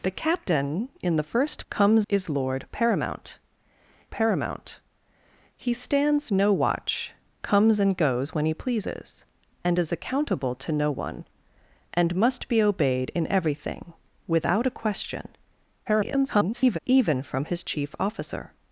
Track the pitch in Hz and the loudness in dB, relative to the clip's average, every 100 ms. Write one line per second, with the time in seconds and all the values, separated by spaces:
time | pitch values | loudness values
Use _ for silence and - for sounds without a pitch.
0 | 202 - 320 349 - 151 139 156 254 _ | -4 -2 -2 -2 0 0 0 -2 -4 _
1 | 180 160 151 233 294 - - - 202 220 | 0 0 0 0 0 -4 -8 2 4 4
2 | 208 202 - 139 131 135 - - 233 180 | 2 -2 0 -2 -2 -4 -6 -2 0 2
3 | 113 - - - _ _ _ _ _ _ | -2 -4 -8 -10 _ _ _ _ _ _
4 | _ - 226 175 117 - - - _ _ | _ -2 0 0 -2 -6 -10 -16 _ _
5 | _ _ _ _ _ _ - 233 - 277 | _ _ _ _ _ _ -4 -2 0 2
6 | 294 294 - 190 202 185 123 - - - | 2 0 2 2 2 2 0 0 -4 -6
7 | - - _ _ - 202 220 208 196 185 | -8 -14 _ _ 0 4 4 4 2 2
8 | 151 123 143 156 156 156 254 240 - - | 2 2 -2 0 0 -2 -2 -2 -4 -8
9 | - - _ _ _ _ 180 175 160 165 | -12 -20 _ _ _ _ 0 0 0 -4
10 | - 269 302 151 131 127 - 151 147 131 | -4 -4 0 -2 -2 -4 -4 0 0 0
11 | 76 64 - _ _ _ _ _ _ - | -6 -8 -14 _ _ _ _ _ _ 0
12 | 170 170 233 - - 226 208 196 139 127 | 0 2 0 0 0 2 2 2 2 2
13 | 127 180 165 190 160 147 - - - - | 0 -2 0 0 0 -2 -6 -8 -12 -18
14 | _ _ - 165 - 190 247 - 214 202 | _ _ 0 0 2 0 0 -2 -4 -4
15 | - - - - _ _ _ _ - 214 | -6 -8 -10 -18 _ _ _ _ 0 0
16 | - 277 269 208 180 240 254 175 - 262 | 2 0 2 2 2 2 2 2 2 4
17 | 196 131 135 131 - 170 - - 143 - | 4 0 0 -4 -2 -4 -4 -4 -4 -4
18 | 196 - - - - _ _ | -4 -4 -6 -8 -10 _ _